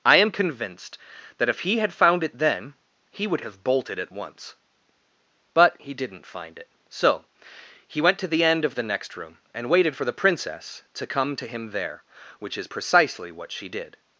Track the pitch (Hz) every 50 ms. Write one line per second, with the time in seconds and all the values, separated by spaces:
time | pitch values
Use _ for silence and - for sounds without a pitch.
0 | _ 120 139 170 202 220 180 - 196 175 139 113 113 95 90 92 - - - -
1 | - - - - - - - _ 120 120 113 - - 180 220 226 214 196 170 -
2 | 190 170 175 175 165 147 - 123 156 151 107 90 101 143 139 _ _ _ _ _
3 | _ _ _ - 202 214 175 135 - 113 95 98 _ 131 131 135 120 - 98 92
4 | 92 - 90 101 98 78 - - - - - _ _ _ _ _ _ _ _ _
5 | _ _ _ _ _ _ _ _ _ _ _ 160 175 170 - - - 139 139 127
6 | 131 110 95 87 - - - 92 82 82 82 82 - _ _ _ _ _ - -
7 | - 151 98 80 _ _ _ _ - - - - - - - - _ _ - 151
8 | 151 175 196 - 190 160 165 165 165 160 165 165 156 139 120 123 117 107 101 95
9 | - - - 90 85 80 87 _ _ _ - 113 120 123 160 185 180 160 139 -
10 | 135 123 117 - - 196 175 - - - 78 80 - - - - _ _ _ -
11 | 131 - - 139 135 143 143 - 131 110 123 113 113 110 101 101 90 78 76 -
12 | _ _ _ - - - - _ 107 98 - 107 92 - - 107 - - - 175
13 | 160 131 - - 90 87 82 85 85 - - - 101 92 101 101 85 78 - _
14 | _ _ _